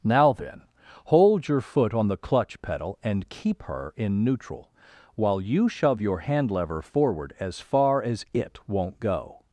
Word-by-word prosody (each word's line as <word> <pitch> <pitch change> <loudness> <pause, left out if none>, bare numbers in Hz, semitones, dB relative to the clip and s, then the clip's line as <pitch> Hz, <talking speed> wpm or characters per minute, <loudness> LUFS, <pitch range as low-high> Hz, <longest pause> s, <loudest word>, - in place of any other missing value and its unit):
"Now, 140 +7 +6
then: - - -13 0.4
hold 185 0 +6
your 145 -3 +2
foot 115 -1 +1
on 110 -2 +2
the 95 -2 -1
clutch - - -1
pedal 95 +2 -6
and 100 -4 -3
keep 215 -3 -4
her - - -8
in 105 -2 -1
neutral, 130 0 -3 0.4
while 100 -3 +1
you 150 - +2
shove 140 - +1
your 100 -3 -1
hand 145 -5 0
lever 85 -4 -3
forward 80 - -1
as 95 -2 -6
far 135 0 +3
as 120 -4 -4
it - - -3
won't 95 -2 -4
go. - - -4
110 Hz, 170 wpm, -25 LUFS, 95-145 Hz, 0.4 s, Now